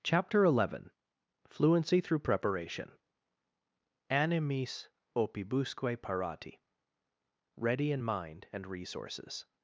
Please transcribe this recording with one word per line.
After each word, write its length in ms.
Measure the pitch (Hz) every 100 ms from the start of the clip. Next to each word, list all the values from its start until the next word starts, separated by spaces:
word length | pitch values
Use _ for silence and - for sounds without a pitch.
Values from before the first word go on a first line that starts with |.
CHAPTER 400 | - 170 190 208
eleven 460 | 185 123 95 60 50 _ _ _ _ _
FLUENCY 560 | _ - 151 170 156 180
THROUGH 180 | - 156
PREPARATION 720 | 139 101 107 92 82 - - _ _ _ _ _ _ _ _ _ _ _ _
Animis 800 | 139 160 170 147 135 127 - - _ _
opibusque 840 | 123 107 104 98 131 131 - 123 120
parati 580 | - 92 90 80 - - _ _ _ _ _ _ _ _ _
Ready 360 | - 113 127 147
in 120 | 139
mind 460 | 117 101 82 80 -
and 140 | 101 95
resources. 800 | 92 90 - - - - - - _